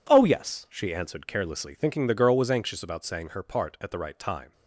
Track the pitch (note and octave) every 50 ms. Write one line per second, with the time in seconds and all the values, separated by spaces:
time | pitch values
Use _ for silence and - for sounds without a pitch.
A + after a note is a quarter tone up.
0 | _ - D4+ C4+ B3+ F3 A2 - - - - - - _ - - - F#2 E2 F2
1 | F2 - - - - - - G#2 F#2+ E2 D2+ - - D2 C#2+ _ - D#3 - D#3
2 | C#3 A#2+ A2+ G#2 B2 B2 B2+ C3 B2+ A#2 C3 A#2+ A2 - - - - E2+ E2+ E2
3 | - - F#2 E2+ D#2+ D#2 - G2 - - - B2 F#2 D2+ - _ - G2 - F2
4 | D#2+ D2+ - _ - G#2 F#2 C#2 B1+ B1 _ _ _